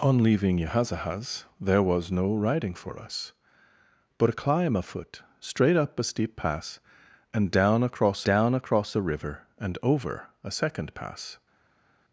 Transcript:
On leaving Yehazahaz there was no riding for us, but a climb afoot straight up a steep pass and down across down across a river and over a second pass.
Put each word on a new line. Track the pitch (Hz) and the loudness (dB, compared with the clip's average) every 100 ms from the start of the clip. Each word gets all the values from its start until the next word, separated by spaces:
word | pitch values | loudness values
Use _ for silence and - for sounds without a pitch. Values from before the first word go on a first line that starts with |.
On | 139 131 | 4 4
leaving | 113 104 98 90 | 6 4 4 2
Yehazahaz | 80 117 120 85 82 92 127 - - _ | 0 0 -2 -4 -6 -6 -8 -12 -14 _
there | 95 98 | 2 4
was | 95 87 87 | 4 2 0
no | 90 95 | 0 0
riding | 107 104 156 104 | 0 0 -2 -4
for | 87 90 - | -8 -12 -14
us, | - - - _ _ _ _ _ _ _ _ _ | -12 -12 -14 _ _ _ _ _ _ _ _ _
but | 113 | 2
a | - | 2
climb | 139 160 175 | -2 0 2
afoot | 101 - 87 82 - _ _ | 0 -4 -10 -12 -20 _ _
straight | - - 127 | -12 2 4
up | 175 143 - | 4 0 -2
a | |
steep | - - 107 | -6 -4 -4
pass | - 82 76 - - _ - - _ _ | -2 -4 -4 -8 -18 _ -20 -20 _ _
and | 113 98 | -2 2
down | 95 98 113 | 4 4 4
across | 123 - 104 101 | 0 2 0 2
down | - 101 117 | 2 4 4
across | 127 - 110 104 | 0 0 0 0
a | 110 | -2
river | 92 76 76 76 _ _ | -2 -2 -6 -10 _ _
and | 101 87 | -8 -2
over | 123 147 82 - - _ | 0 0 -2 -8 -12 _
a | - | -12
second | - 156 - 78 | -4 -4 -4 -8
pass. | - 50 - - - _ _ _ _ _ _ _ | -10 -12 -12 -16 -20 _ _ _ _ _ _ _